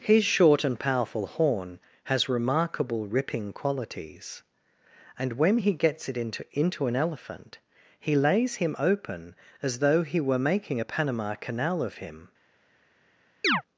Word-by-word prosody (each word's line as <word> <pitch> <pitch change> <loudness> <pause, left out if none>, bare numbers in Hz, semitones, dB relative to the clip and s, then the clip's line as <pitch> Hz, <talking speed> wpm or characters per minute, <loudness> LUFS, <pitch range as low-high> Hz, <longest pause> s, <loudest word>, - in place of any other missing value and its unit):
His 215 0 +6
short 160 -8 +6
and 125 -5 -1
powerful 120 -6 -1
horn 95 - -1 0.3
has 130 -2 +2
remarkable 130 -2 -1
ripping 115 -2 -3
qualities 125 - -6 0.8
and 130 -2 -3
when 165 - +4
he 205 -3 +2
gets 160 -3 0
it 130 - -5
into 115 -2 -5
into 150 -1 0
an 120 - -1
elephant 155 +2 -4 0.4
he 150 - -1
lays 205 - +2
him 165 -3 0
open 135 - -1 0.3
as 130 -3 -3
though 150 +4 +4
he 165 +2 -1
were 135 -3 +1
making 145 - 0
a 115 - -4
Panama 120 -9 -2
canal 130 +11 -3
of 105 - -4
him. 80 +1 -13
135 Hz, 140 wpm, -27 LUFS, 120-160 Hz, 0.8 s, His